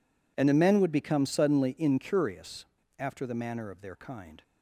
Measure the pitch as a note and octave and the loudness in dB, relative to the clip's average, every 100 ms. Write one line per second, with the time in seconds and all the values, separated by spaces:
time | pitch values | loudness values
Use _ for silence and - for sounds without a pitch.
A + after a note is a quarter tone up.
0 | _ _ _ - C#3 C#3+ F3+ G#3 F#3 D3 | _ _ _ 0 2 4 6 4 2 0
1 | - D3+ C3+ - D3 C#3+ C3 B2+ D#3 C3 | 0 -2 0 2 2 2 0 -2 0 0
2 | - G3 B2+ F2 - - - _ _ - | 0 -2 -2 -6 -16 -18 -20 _ _ -10
3 | C3+ - B2+ A#2 A#2 A#2 G#2+ F#2 G2+ F2 | -10 -8 -6 -6 -4 -6 -10 -12 -16 -16
4 | - A#2+ F2 D#2 _ _ | -14 -14 -16 -20 _ _